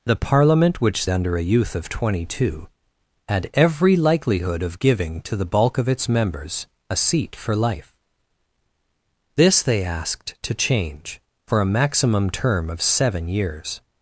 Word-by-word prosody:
The 115 -1 +2
Parliament 155 +7 +3
which 105 -5 0
under 90 -1 -1
a 85 - -2
youth 110 +3 0
of 85 - -7
twenty 100 -7 -3
two, - - -4 0.6
had 95 -4 -3
every 170 +5 +5
likelihood 115 - 0
of 90 -1 -5
giving 90 -10 0
to - - -6
the 95 -3 -4
bulk 115 +8 +1
of 130 0 -1
its 130 0 -1
members 95 - -2 0.2
a - - -2
seat - - +1
for 110 - -4
life. 110 0 -3 1.4
This 185 +5 +6
they 115 -7 0
asked 85 -3 -5
to - - -3
change 80 - -2 0.3
for 110 - +1
a 100 - +1
maximum 110 -2 +2
term 95 -4 -2
of 85 0 -5
seven 95 -11 +2
years. 90 -5 -5
105 Hz, 155 wpm, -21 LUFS, 90-130 Hz, 1.4 s, This